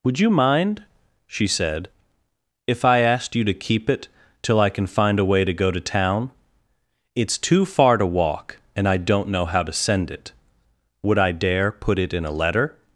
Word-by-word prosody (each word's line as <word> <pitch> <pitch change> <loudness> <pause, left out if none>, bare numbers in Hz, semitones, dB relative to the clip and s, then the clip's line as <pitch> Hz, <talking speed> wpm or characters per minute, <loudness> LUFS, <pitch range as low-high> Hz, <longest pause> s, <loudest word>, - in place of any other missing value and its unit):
"Would 125 0 -1
you 220 +3 +4
mind," 175 +4 +2 0.4
she - - -2
said, 80 -1 -2 0.8
"if 120 -1 -2
I 125 -1 +6
asked 120 0 +1
you 115 - +1
to 100 -2 0
keep 110 +3 -3
it - - -1 0.3
till 110 -2 +2
I 105 -1 +4
can 100 0 -4
find 105 +1 +1
a 100 - +3
way 95 0 +3
to 95 - -1
go 95 +2 0
to 90 - -4
town? 100 +7 -2 0.8
It's 115 -3 0
too 180 +3 +3
far 140 -10 +4
to 105 - +1
walk 90 -2 -3 0.2
and 100 -1 -1
I 95 -1 +3
don't 100 +3 -1
know 90 -3 -1
how 90 +1 0
to 80 -1 -10
send 95 -1 0
it. - - -13 0.7
Would 105 +1 +2
I 95 -2 +3
dare 95 +3 0
put 105 -1 -3
it 90 -2 -3
in 85 -2 -3
a 75 - -6
letter?" 80 +3 -1
100 Hz, 200 wpm, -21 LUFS, 95-120 Hz, 0.8 s, I